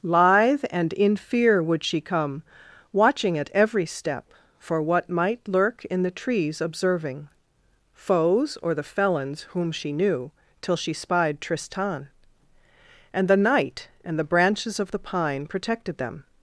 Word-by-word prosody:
Lithe 195 - +6
and 170 -2 -1
in 205 +1 +4
fear 225 0 +3
would 165 -1 -1
she 165 -3 -1
come, 150 -4 -3 0.5
watching 215 - +3
at 145 - -5
every 205 -2 +3
step 160 - -6 0.3
for 160 -1 -3
what 175 +2 0
might 180 +8 -1
lurk 200 +5 +1
in 185 0 -2
the 185 - +1
trees 180 -8 -2
observing, 160 -4 -3 0.6
foes 190 - +1
or 170 -1 0
the 150 -2 -4
felons 155 -5 -1
whom 175 -2 -2
she 150 -2 -5
knew, 160 -6 -1 0.3
till 180 - 0
she 165 -1 -4
spied 160 -2 0
Tristan; 165 -2 -5 1.0
and 190 0 +1
the 195 0 +6
night 285 - +2
and 165 -3 -5
the 160 - 0
branches 195 +7 +2
of 200 -2 -3
the 210 - -4
pine 155 -8 -3
protected 230 +7 -5
them. - - -7
180 Hz, 150 wpm, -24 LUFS, 160-200 Hz, 1.0 s, Lithe